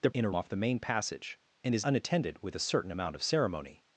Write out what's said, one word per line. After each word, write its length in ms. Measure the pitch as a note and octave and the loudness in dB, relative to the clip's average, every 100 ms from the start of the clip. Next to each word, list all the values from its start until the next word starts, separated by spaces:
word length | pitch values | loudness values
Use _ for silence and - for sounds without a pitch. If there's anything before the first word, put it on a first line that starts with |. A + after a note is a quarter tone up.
The 80 | C3+ | 2
in 100 | B2 | 2
a 60 | A2 | 2
off 140 | F2 - | 0 -2
the 80 | G2 | 0
main 240 | A2+ B2 | 0 0
passage, 580 | - A2+ - C#2 - - _ _ | 0 -2 -2 -8 -10 -14 _ _
and 100 | B2+ | 0
is 120 | A2+ | 2
unattended 580 | C#3+ C3 - F3 E2+ - | 4 2 2 0 0 -4
with 140 | F#2+ | -8
a 40 | E2+ | -4
certain 320 | - B2+ F#2 | 0 0 0
amount 260 | F2+ F2 D2 | -2 -4 -2
of 60 | |
ceremony. 600 | - D#3+ A2 D#2+ C#2 - _ | 0 2 2 0 -8 -16 _